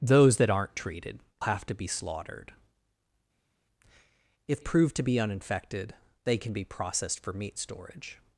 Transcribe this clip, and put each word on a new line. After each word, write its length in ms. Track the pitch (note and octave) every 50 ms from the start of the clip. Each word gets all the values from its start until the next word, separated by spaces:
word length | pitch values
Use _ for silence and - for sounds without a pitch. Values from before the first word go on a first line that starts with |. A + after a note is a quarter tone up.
Those 360 | C#3 A#2 C3+ C#3+ C#3 C3+ A#2
that 120 | - B2 G#2
aren't 260 | G2 G2 G2 - -
treated 440 | - - F#2+ E2 E2+ - - G#2 A2+ - _ _ _
have 240 | - A2+ G2+ G2+ -
to 100 | - G#2+
be 120 | - G2
slaughtered. 640 | F2 - - F#2 E2+ D#2+ D#2+ - - - - - - - _ _ _ _ _ _ _ _ _ _ _ _ _ _ _ _ _ _ _ _ _ _ _ _ _ _ - - - _ _ _ _ _ _ _ _ _
If 140 | - C#3+ -
prove 340 | - - - E3 E3 D3 -
to 80 | -
be 160 | C3+ B2+ B2 A#2+
uninfected 760 | A2 G#2 G2+ F#2+ - - G2+ F#2 - _ - G2 G2 A#2 - _ _ _ _ _ _
they 140 | B2 A#2+ G#2
can 140 | - A2+
be 120 | G2+ G#2 F#2
processed 560 | - - - F#2 F2+ - - G2 F2+ - -
for 100 | - -
meat 260 | F#2 F#2+ G#2 - _ -
storage. 600 | - - - - - - - E3 - - - - _ _ _